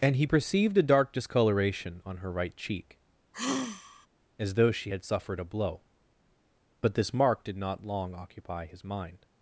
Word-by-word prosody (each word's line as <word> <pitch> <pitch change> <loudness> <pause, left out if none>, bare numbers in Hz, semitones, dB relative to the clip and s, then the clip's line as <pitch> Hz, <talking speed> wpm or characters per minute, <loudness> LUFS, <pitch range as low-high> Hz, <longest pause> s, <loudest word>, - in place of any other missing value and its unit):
And 135 0 +5
he 145 +4 +4
perceived 195 +8 +3
a 190 - +9
dark 140 -1 +6
discoloration 100 -7 +1
on 95 -1 -9
her 95 0 -7
right 90 -1 -3
cheek, - - -8 1.4
as 100 -3 -3
though 115 +2 +6
she 105 - -5
had 95 -2 -5
suffered 100 -2 -3
a 90 - -5
blow, 100 0 -4 1.0
but - - +2
this - - +1
mark - - +4
did 105 - -6
not 95 +1 -5
long 95 -3 -5
occupy 90 -2 -10
his 90 +2 -18
mind. 95 -3 -9
100 Hz, 165 wpm, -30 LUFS, 90-115 Hz, 1.4 s, a